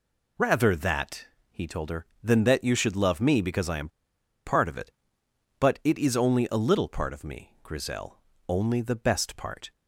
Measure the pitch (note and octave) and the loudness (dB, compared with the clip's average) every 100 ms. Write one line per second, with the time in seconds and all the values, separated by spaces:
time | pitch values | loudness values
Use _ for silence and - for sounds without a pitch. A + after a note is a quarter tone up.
0 | _ _ _ - A#3+ D3 A2+ E2+ F2+ D2+ | _ _ _ -4 0 4 4 4 0 -2
1 | C#2 - - _ _ - E2+ E2+ D#2 E2 | -4 -10 -18 _ _ -10 -8 -6 -6 -8
2 | - _ G#2 A#2 A2 C3 B2 B2 A#2 G2 | -10 _ 2 4 6 2 2 0 0 2
3 | G2 F2 B2+ C3+ F2+ F#2+ F2 D#2 D#2 _ | 2 2 2 2 0 -2 -4 -4 -8 _
4 | _ _ _ _ - D#3 F2+ B1 - _ | _ _ _ _ -2 0 0 -4 -14 _
5 | _ _ _ _ _ _ C3+ - D3+ D#3 | _ _ _ _ _ _ 0 2 -2 0
6 | C#3+ A#2+ B2+ B2 A#2+ A2 A2+ F#3 G2 - | 0 2 2 2 2 0 2 0 0 -4
7 | C#2+ C2+ D#2 B1+ - _ - D2+ - A1 | -6 -6 -10 -12 -14 _ -12 -10 -8 -8
8 | G1+ _ _ _ - F2+ A2 A#2+ A#2 A#2 | -10 _ _ _ -4 -2 0 0 -2 -2
9 | B2+ G#2 - - - - - _ | 0 0 -4 -8 -12 -12 -18 _